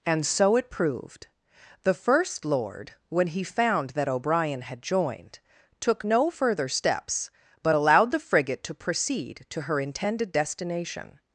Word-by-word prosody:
And 160 Hz, -2 st, +1 dB
so 200 Hz, +7 st, +5 dB
it 250 Hz, +1 st, 0 dB
proved; -, -, -4 dB, 0.6 s
the 190 Hz, -, +4 dB
First 265 Hz, -, +1 dB
Lord, 130 Hz, -10 st, -3 dB, 0.2 s
when 180 Hz, +2 st, +2 dB
he 185 Hz, +3 st, -4 dB
found 200 Hz, -, 0 dB
that 140 Hz, 0 st, -2 dB
O'Brien 145 Hz, +1 st, 0 dB
had 125 Hz, -1 st, -12 dB
joined, 185 Hz, +7 st, -3 dB, 0.4 s
took 225 Hz, -3 st, 0 dB
no 230 Hz, +9 st, +3 dB
further 250 Hz, -, 0 dB
steps, -, -, -1 dB, 0.3 s
but 160 Hz, -1 st, +5 dB
allowed 155 Hz, +10 st, +6 dB
the 325 Hz, -, +1 dB
frigate 320 Hz, -, +1 dB
to -, -, -7 dB
proceed 275 Hz, -4 st, -3 dB
to 160 Hz, -, -7 dB
her 145 Hz, 0 st, -1 dB
intended 200 Hz, +10 st, -3 dB
destination. 170 Hz, +3 st, -4 dB
175 Hz, 150 wpm, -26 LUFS, 150-225 Hz, 0.6 s, allowed